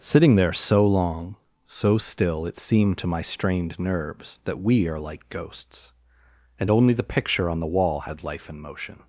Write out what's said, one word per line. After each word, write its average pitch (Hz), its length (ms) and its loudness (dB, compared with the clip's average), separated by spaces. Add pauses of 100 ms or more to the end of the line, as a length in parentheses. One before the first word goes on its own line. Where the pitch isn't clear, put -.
Sitting 151 320 6
there 90 160 4
so 104 320 2
long, 90 520 0 (280)
so 104 360 0
still, 82 480 -2
it - 100 -8
seemed 104 400 2
to - 80 -8
my 85 160 -2
strained 90 560 -4
nerves 90 680 -6
that 92 140 -6
we 104 280 2
are 78 120 -4
like 78 300 -12
ghosts, - 640 -14 (680)
and 98 120 0
only 120 240 6
the 110 100 0
picture - 460 -2
on 82 100 -2
the 82 60 -4
wall 82 340 0
had 78 240 -12
life 76 240 -10
and 76 140 -14
motion. - 340 -14 (140)